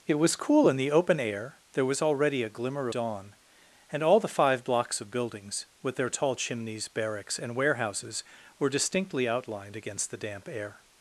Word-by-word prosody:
It 155 -3 +2
was 165 +1 +5
cool 300 0 +6
in 135 - +5
the 135 +2 0
open 170 +1 +5
air; 110 +5 -4 0.2
there 135 - +2
was 140 +3 0
already 150 -3 +3
a 110 - -3
glimmer 125 +4 -4
dawn, 105 -4 -5 0.6
and 150 +1 -2
all 195 +7 +8
the 190 - -3
five 130 -7 +3
blocks 120 -1 0
of 115 - -12
buildings, 110 -4 -5 0.2
with - - -4
their - - -1
tall - - 0
chimneys, 110 -3 -4
barracks, 110 -3 -3
and 120 -3 -7
warehouses, 120 -5 0 0.3
were 140 - +2
distinctly 140 -2 +1
outlined 110 -4 -5
against 105 -2 -4
the - - -9
damp 100 -2 -9
air. 105 -1 -9
125 Hz, 185 wpm, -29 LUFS, 110-145 Hz, 0.6 s, all